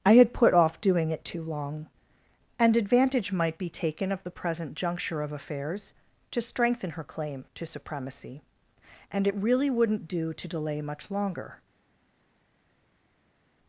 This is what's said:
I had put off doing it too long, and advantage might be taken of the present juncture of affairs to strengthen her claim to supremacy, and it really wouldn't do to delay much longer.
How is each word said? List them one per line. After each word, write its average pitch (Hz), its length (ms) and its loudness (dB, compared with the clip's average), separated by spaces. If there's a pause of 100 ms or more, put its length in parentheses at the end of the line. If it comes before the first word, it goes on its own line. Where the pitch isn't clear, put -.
I 208 80 8
had 240 200 10
put - 200 6
off 165 280 4
doing 170 300 2
it - 140 -6
too 170 180 -6
long, 151 460 -6 (680)
and 226 180 6
advantage 247 560 2
might 165 260 0
be 180 100 -4
taken 175 440 -2
of 185 120 -6
the 180 60 -8
present 165 440 -6
juncture 175 480 -4
of 147 100 -4
affairs 147 640 -8 (360)
to 247 100 -2
strengthen 240 520 -2
her 160 120 -8
claim 147 400 -8 (120)
to 165 100 -8
supremacy, 135 760 -10 (720)
and 196 160 0
it 196 80 2
really 247 360 0
wouldn't 214 360 0
do 160 280 -4
to - 140 -10
delay 151 340 -4
much 147 280 -10
longer. 196 500 -6 (2000)